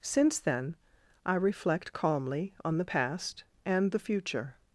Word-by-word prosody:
Since 300 +2 +4
then, 130 +7 -1 0.5
I 185 - +3
reflect 185 -3 +1
calmly 150 +3 0
on 165 0 +1
the 180 - +1
past 150 0 -1 0.2
and 190 0 +3
the 220 - +1
future. 190 - -2
180 Hz, 140 wpm, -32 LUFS, 155-195 Hz, 0.5 s, Since